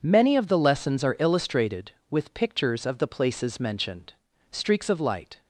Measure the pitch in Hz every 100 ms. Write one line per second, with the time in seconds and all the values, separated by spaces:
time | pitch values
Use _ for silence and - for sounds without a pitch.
0 | 151 208 254 277 202 180 143 143 - 135
1 | 131 - 160 175 - 131 110 92 - _
2 | _ 151 - - 233 - 131 117 123 127
3 | 147 - 127 - 123 - 120 101 - 90
4 | 82 _ _ _ _ - - 208 - 175
5 | 143 95 - -